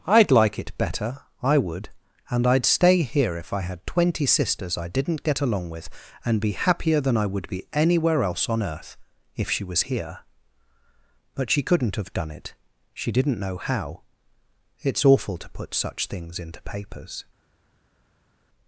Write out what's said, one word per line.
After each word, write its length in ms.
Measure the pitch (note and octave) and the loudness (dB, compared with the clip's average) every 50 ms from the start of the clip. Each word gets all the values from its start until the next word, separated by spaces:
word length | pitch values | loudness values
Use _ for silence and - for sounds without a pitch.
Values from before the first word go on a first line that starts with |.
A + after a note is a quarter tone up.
| _ | _
I'd 240 | - G3+ A#3 G#3 - | 6 6 6 6 8
like 260 | C3+ A2+ A2 G#2+ - | 6 6 6 4 0
it 200 | - F2+ - - | -4 -8 -8 -2
better, 420 | - A2 E2+ - - G#2 A#2 C3 C3+ - _ _ _ - | -2 -2 -2 -2 -4 -4 -4 -6 -8 -14 _ _ _ 0
I 140 | C3 D3+ | 2 2
would. 320 | D3 G#2 F2 D#2+ F#2 G#2+ - - - _ _ _ _ _ - | 2 2 0 -4 -6 -8 -10 -16 -20 _ _ _ _ _ -2
And 180 | B2 A#2+ A#2+ | -2 2 4
I'd 180 | B2 B2+ C3+ C3 | 4 2 4 2
stay 360 | - - - - F3+ F#3 F3+ | 0 2 4 6 6 6 4
here 340 | D3+ - - D3 B2+ F#2+ E2+ | 0 0 2 2 2 2 0
if 160 | E2+ E2 - | -4 -6 -4
I 100 | G2+ G2 | -4 -4
had 240 | F2 F2 F#2+ - _ | -2 -4 -6 -6 _
twenty 400 | - - F3 E3+ F3+ - - D3+ | -2 0 2 2 2 0 0 0
sisters 520 | - - - C3 - - - G2 F2+ - | 0 2 2 2 0 -2 -4 -4 -6 -4
I 100 | - E2+ | -6 -6
didn't 360 | F2 - C3 C#3 F3 E3 D3 _ | -2 -2 -2 0 0 -2 -2 _
get 180 | D#3 C#3+ - | -2 0 0
along 280 | D3 B2+ A2 F#2+ F2+ E2+ | 0 0 0 -2 -2 -4
with, 200 | E2 E2 - - - - - - - - - | -6 -8 -8 -10 -12 -12 -16 -20 -20 -6 -2
and 180 | A#2+ A2+ G#2+ | 0 0 2
be 120 | G#2 G#2+ G2+ | 2 0 -2
happier 480 | - - F#3 - - - D#3+ D#3 D3+ | 0 0 0 0 2 2 2 2 2
than 160 | C3 C3+ A#2+ | 2 2 2
I 80 | A2 G#2 | 2 0
would 220 | G2+ F#2+ G2+ F2 - | 0 -2 -4 -4 -4
be 180 | G2 F#2 - _ - | -8 -8 -8 _ 0
anywhere 500 | D3 D#3 E3+ F3 E3 D#3 E3 D#3+ D3 G#2+ | 2 2 4 2 2 2 2 2 2 2
else 240 | F#2 E2+ - - | 0 0 -2 -2
on 160 | - A2+ A2+ G#2 | -2 0 0 0
earth, 320 | E2+ D#2 D2+ - - - - - _ _ _ _ _ _ | -2 -4 -6 -10 -16 -18 -20 -20 _ _ _ _ _ _
if 160 | - G#2 - | -4 -4 -2
she 140 | - - G#2 | -2 -4 -4
was 180 | F2+ F2+ - - | -2 -2 -2 -2
here. 360 | - C3+ A2 E2 D#2+ F2 - - _ _ _ _ _ _ _ _ _ _ _ _ _ _ _ _ _ _ _ _ _ _ | 0 -2 -4 -4 -8 -10 -14 -18 _ _ _ _ _ _ _ _ _ _ _ _ _ _ _ _ _ _ _ _ _ _
But 140 | C3+ C3 - | -6 -2 0
she 120 | - D3 | 0 -2
couldn't 360 | C#3 - F3 D3+ C3 G#2+ - | 2 2 2 2 2 0 0
have 160 | - G2 - _ | -2 -6 -2 _
done 180 | - D#2+ D#2 | -4 -4 -4
it. 220 | D#2 D#2+ - - - _ _ _ _ _ _ _ _ | -8 -12 -14 -16 -16 _ _ _ _ _ _ _ _
She 180 | - - A#2+ | -6 -4 0
didn't 280 | G#2 B2+ C3 D3 A#2+ F#2 | 0 2 2 2 0 0
know 180 | G2 F#2+ F#2 | -2 -4 -4
how. 440 | F2+ - - C3 A2 E2+ C#2+ D#2+ - - _ _ _ _ _ _ _ _ _ _ _ _ _ _ _ | -4 -2 -2 -2 -2 -2 -4 -8 -12 -16 _ _ _ _ _ _ _ _ _ _ _ _ _ _ _
It's 260 | - C#3 A#2+ - - | -2 -2 0 4 6
awful 320 | C3+ C#3 - - - F#2 | 8 6 6 4 -6 -8
to 120 | E2+ - - | -8 -8 -10
put 240 | - - F#2 - - | -10 -10 -10 -6 -6
such 340 | - - - - - - | -6 -6 -6 -6 -6 -8
things 320 | - - F2+ E2+ E2 E2 - | -6 -6 -8 -8 -8 -10 -10
into 220 | E2+ D#2+ D#2+ - | -10 -10 -12 -10
papers." 640 | _ - - G#2 G2+ - - D#2 C#2+ - - - - _ _ _ _ _ _ _ _ _ _ _ _ _ _ _ _ _ _ _ _ _ _ _ _ _ _ _ _ | _ -6 -6 -6 -8 -8 -12 -12 -12 -12 -14 -14 -14 _ _ _ _ _ _ _ _ _ _ _ _ _ _ _ _ _ _ _ _ _ _ _ _ _ _ _ _